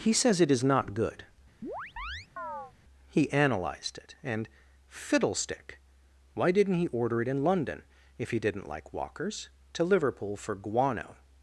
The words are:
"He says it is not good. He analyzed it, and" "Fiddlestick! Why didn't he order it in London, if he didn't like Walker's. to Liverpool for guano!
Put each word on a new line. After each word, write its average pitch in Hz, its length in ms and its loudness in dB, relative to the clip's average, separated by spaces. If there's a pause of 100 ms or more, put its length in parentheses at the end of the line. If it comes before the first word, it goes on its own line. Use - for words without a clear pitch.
"He 220 120 4
says 214 280 4
it 156 80 6
is 123 140 6
not 131 320 4
good. 104 300 -2 (1800)
He 147 220 0
analyzed 120 680 -2
it, - 280 -18
and" 110 240 -4 (400)
"Fiddlestick! - 880 -2 (540)
Why 131 180 2
didn't 190 280 4
he 175 100 0
order 117 320 0
it 117 80 0
in 139 160 0
London, 143 400 0 (320)
if 123 140 -6
he 113 100 -2
didn't 101 260 -2
like 76 260 -10
Walker's. 92 560 -8 (260)
to 170 100 2
Liverpool 139 500 2
for 101 220 -6
guano! 113 580 -2 (280)